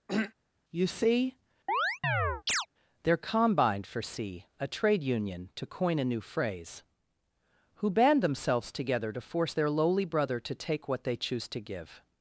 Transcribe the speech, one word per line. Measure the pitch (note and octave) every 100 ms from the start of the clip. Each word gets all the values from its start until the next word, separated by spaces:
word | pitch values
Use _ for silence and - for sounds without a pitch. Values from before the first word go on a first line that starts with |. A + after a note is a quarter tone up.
| - G3+ G3+ _ _ _ _
You | E3 F#3
see? | - A3+ A#3+ C4 - _ _ - E5 F#5+ C6+ - F#5+ D5 B4+ - - - _ _ _
They're | D#3+ E3+
combined | - A3 A#3 E3 A#2+ G2 G2
for | A#2
c' | - - G#2 F2+ - _
a | C#3
trade | - G#3+ G#3
union, | C3+ A#2 G2+ F2 F#2 -
to | C3
coin | - F3+ D#3+
a |
new | B2+ A#2
phrase | - - A#2+ F#2 E2 - _ _ _ _ _ _ _ _ _ _
who | G#3
band | F#3 B3+ D4+
themselves | F3+ C3+ - B2 -
together | - B2+ B2 A2
to | G#2+
force | - E3+ E3
their | - D3+
lowly | D3 D#3+ F#3+
brother | F#3 D#3+ C#3 A#2+
to | -
take | C3+ - D3+ -
what | B2+
they | -
choose | A#2+ - B2 -
to | B2
give. | G#2 F#2 D#2+ - _ _